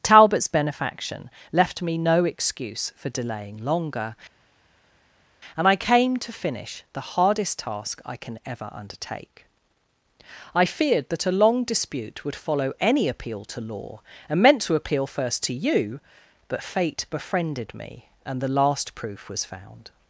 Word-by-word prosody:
Talbot's 215 Hz, -1 st, +9 dB
benefaction 150 Hz, -3 st, -3 dB, 0.2 s
left 180 Hz, +2 st, +2 dB
me 165 Hz, -1 st, -2 dB
no 165 Hz, +1 st, +4 dB
excuse 170 Hz, -, -2 dB
for -, -, -6 dB
delaying 110 Hz, -2 st, -7 dB
longer, 145 Hz, -8 st, -2 dB, 1.4 s
and 160 Hz, +4 st, +2 dB
I 195 Hz, -, +8 dB
came 245 Hz, +5 st, +4 dB
to 235 Hz, -1 st, -7 dB
finish -, -, -6 dB
the -, -, -9 dB
hardest 195 Hz, +1 st, +2 dB
task 105 Hz, -3 st, -6 dB
I -, -, -9 dB
can 115 Hz, -1 st, -12 dB
ever 115 Hz, -5 st, -9 dB
undertake. 105 Hz, -1 st, -12 dB, 1.1 s
I 180 Hz, +1 st, +7 dB
feared 295 Hz, -, +1 dB
that 170 Hz, +2 st, -2 dB
a -, -, +3 dB
long 220 Hz, +6 st, +5 dB
dispute 140 Hz, -, -3 dB
would 145 Hz, -, -4 dB
follow 140 Hz, -3 st, -2 dB
any 235 Hz, +4 st, +4 dB
appeal 110 Hz, -4 st, -6 dB
to 120 Hz, -, -9 dB
law, 110 Hz, -1 st, -10 dB, 0.3 s
and 155 Hz, +5 st, +1 dB
meant 260 Hz, -2 st, +9 dB
to 165 Hz, -, +1 dB
appeal 145 Hz, -2 st, 0 dB
first 130 Hz, -3 st, -3 dB
to 130 Hz, -, +1 dB
you, 120 Hz, 0 st, 0 dB, 0.5 s
but -, -, -5 dB
fate 175 Hz, -5 st, -2 dB
befriended 155 Hz, -, -4 dB
me, -, -, -14 dB, 0.2 s
and 130 Hz, -1 st, -5 dB
the 135 Hz, -, -1 dB
last 140 Hz, +1 st, +1 dB
proof 105 Hz, -4 st, -10 dB
was -, -, -2 dB
found." -, -, -16 dB
150 Hz, 150 wpm, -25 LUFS, 120-185 Hz, 1.4 s, Talbot's